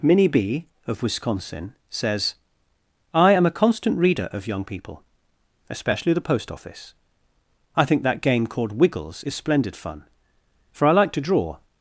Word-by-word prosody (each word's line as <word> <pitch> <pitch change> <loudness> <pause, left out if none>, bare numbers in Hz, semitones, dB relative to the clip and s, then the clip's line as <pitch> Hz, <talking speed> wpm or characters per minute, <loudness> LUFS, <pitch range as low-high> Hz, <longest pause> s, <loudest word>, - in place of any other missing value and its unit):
Minnie 180 +6 +6
B., 140 - -1 0.2
of 115 0 -6
Wisconsin, 100 -4 -5 0.2
says: 105 -3 -2 0.8
I 180 +5 +7
am 180 -3 +5
a 170 - +2
constant 220 +3 +1
reader 180 +1 +2
of 100 0 -9
Young 95 -3 -4
People, 95 -1 -13 0.7
especially 170 - -1
the 175 - -2
"Post - - -2
Office." - - -16 0.8
I 160 - +5
think 145 +1 +1
that 130 -1 -1
game 120 -5 +2
called 115 -2 -5
"Wiggles" 105 - 0
is 140 - -6
splendid 140 - -1
fun, 75 -1 -12 0.7
for 145 - +1
I - - +7
like 200 +1 +4
to 150 - -3
draw. 90 - -1
135 Hz, 160 wpm, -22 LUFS, 105-170 Hz, 0.8 s, I